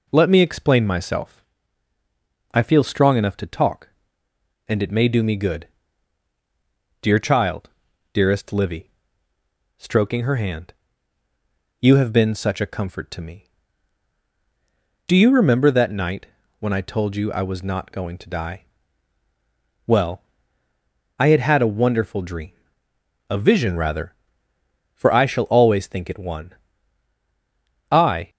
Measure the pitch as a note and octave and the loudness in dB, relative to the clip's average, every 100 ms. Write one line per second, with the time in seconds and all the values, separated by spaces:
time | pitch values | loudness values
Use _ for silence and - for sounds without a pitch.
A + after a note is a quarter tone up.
0 | _ D3 E3+ F#3+ F3 - - B2 G#2+ F2+ | _ 2 4 4 2 0 2 2 2 -2
1 | - E2+ F#2 _ _ _ _ _ _ _ | -4 -8 -8 _ _ _ _ _ _ _
2 | _ _ _ _ _ B2 - D#3 C3 - | _ _ _ _ _ -2 4 2 2 2
3 | C#3 B2+ G2+ - - - C3 D2+ - _ | 2 4 -2 -6 -14 -2 -2 -4 -20 _
4 | _ _ _ _ _ _ - G#2+ G2 G#2 | _ _ _ _ _ _ -6 -4 -2 0
5 | A#2+ A#2 A2 G#2 G2 D#2+ - _ _ _ | 2 2 -2 -2 -4 -6 -12 _ _ _
6 | _ _ _ _ _ _ _ _ _ _ | _ _ _ _ _ _ _ _ _ _
7 | G#2+ G#2 - C3 G2 E2 _ _ _ _ | 0 0 2 0 0 -6 _ _ _ _
8 | _ G#2 F#2+ G2 - G#2 G2 E2 _ _ | _ 0 2 0 -4 -4 -4 -6 _ _
9 | _ _ _ _ _ _ _ _ - A2+ | _ _ _ _ _ _ _ _ -2 -2
10 | G#2 A#2+ A#2+ C3 G2 D#2 - _ _ _ | 0 -4 -4 -4 -4 -8 -14 _ _ _
11 | _ _ _ _ _ _ _ _ B2+ C#3 | _ _ _ _ _ _ _ _ 4 4
12 | B2 A2+ A2 G#2+ G#2+ - G#2 - G2 - | 4 2 0 -2 -4 -4 -6 -6 -8 -8
13 | - - D#2+ F#2 _ _ _ _ _ _ | -12 -14 -14 -16 _ _ _ _ _ _
14 | _ _ _ _ _ _ _ _ _ _ | _ _ _ _ _ _ _ _ _ _
15 | - F#3 A3+ C4+ E3+ A#2+ C#3+ B2 A2 G2 | 0 4 6 4 4 4 2 2 0 -2
16 | F2+ G2 - _ _ _ G#2+ F#2+ F#2+ A2+ | -6 -8 -14 _ _ _ -4 -4 -4 -4
17 | G#2 G2+ G#2 - F#2+ F#2 F2 F#2 - G2 | -4 -4 -6 -4 -6 -6 -6 -8 -8 -10
18 | F2+ F2+ - F2 E2 F2+ _ _ _ _ | -10 -12 -10 -8 -8 -12 _ _ _ _
19 | _ _ _ _ _ _ _ _ - A2 | _ _ _ _ _ _ _ _ 0 0
20 | E2+ F#2 _ _ _ _ _ _ _ _ | 0 -8 _ _ _ _ _ _ _ _
21 | _ _ C#3 D3+ A#2+ D3 A#2 G#2 B2 A#2 | _ _ 2 2 2 0 0 0 0 0
22 | G#2 G2+ F2+ E2+ D#2 _ _ _ _ _ | -4 -8 -8 -10 -12 _ _ _ _ _
23 | _ _ _ G#2 A#2 A3 A2+ E2+ D#2 D#2 | _ _ _ -2 2 2 0 -2 -4 -4
24 | - _ _ _ _ _ _ _ _ _ | -10 _ _ _ _ _ _ _ _ _
25 | - A#2 C3+ - A2 A#2+ A#2 G2+ - F#2+ | 2 2 0 -4 0 4 4 2 -4 -10
26 | F2 - F2+ D#2 E2+ _ _ _ _ _ | -10 -10 -10 -10 -12 _ _ _ _ _
27 | _ _ _ _ _ _ _ _ _ D3+ | _ _ _ _ _ _ _ _ _ 2
28 | E3 E2+ F2 | 2 -2 -8